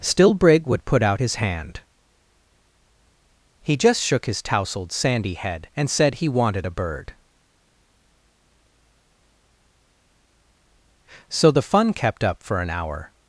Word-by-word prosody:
Still 195 +4 +5
Brig 165 -5 +5
would - - -2
put 130 -5 +1
out 100 +1 +1
his 120 -3 -1
hand. 90 -9 -6 1.8
He 150 - 0
just 235 - +3
shook 135 -6 0
his 100 - -4
tousled 95 -3 -4
sandy 110 -8 -1
head 80 -1 -8
and 145 -2 -2
said 150 -3 +2
he 165 - -3
wanted 115 -8 -1
a 90 - -6
bird. 85 -6 -8 4.1
So 160 -2 +5
the 145 -1 +2
fun 210 - +2
kept 110 - -3
up 100 -5 -2
for 100 -5 -4
an 90 - -6
hour. 80 -2 -8
110 Hz, 125 wpm, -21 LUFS, 90-150 Hz, 4.1 s, Still